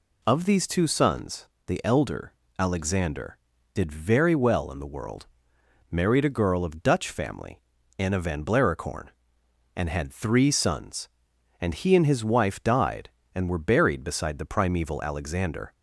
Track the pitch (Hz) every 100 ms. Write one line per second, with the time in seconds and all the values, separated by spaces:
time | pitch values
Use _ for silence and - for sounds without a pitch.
0 | _ _ - 143 180 196 - - 165 -
1 | 123 65 - - - _ - 92 104 131
2 | 135 67 - _ _ - 92 90 76 95
3 | 87 65 50 - _ _ _ - 82 76
4 | 80 117 170 160 120 95 71 69 71 71
5 | 55 50 - _ _ _ _ _ _ 82
6 | 95 131 147 120 101 90 87 80 131 175
7 | - - 65 50 50 - _ _ _ -
8 | 95 98 85 73 78 117 110 80 - -
9 | - _ _ _ _ _ _ - 85 85
10 | 71 - 107 120 139 143 98 78 - -
11 | - _ _ _ _ _ 87 80 185 185
12 | 147 135 110 120 98 - - 127 78 55
13 | - _ _ 92 90 87 78 127 147 67
14 | 82 - 80 73 80 - 92 87 78 73
15 | 73 73 73 87 92 69 52 _